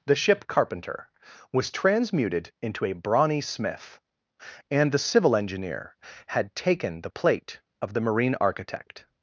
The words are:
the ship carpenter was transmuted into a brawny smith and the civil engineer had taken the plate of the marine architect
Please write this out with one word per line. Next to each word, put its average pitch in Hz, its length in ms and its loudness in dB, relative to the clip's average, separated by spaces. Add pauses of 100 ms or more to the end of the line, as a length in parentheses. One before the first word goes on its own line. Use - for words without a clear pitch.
the 139 100 6
ship - 320 2
carpenter - 640 -2 (440)
was 131 180 0
transmuted 170 800 2 (100)
into 110 240 -2
a 98 80 -2
brawny 135 480 0
smith - 580 -8 (720)
and 143 220 4
the 139 80 2
civil 170 360 4
engineer 95 600 -4 (320)
had 104 280 -4
taken 104 460 -2
the 95 80 -8
plate - 520 -2 (200)
of 101 120 -6
the 113 80 0
marine 117 400 2
architect - 640 -4 (180)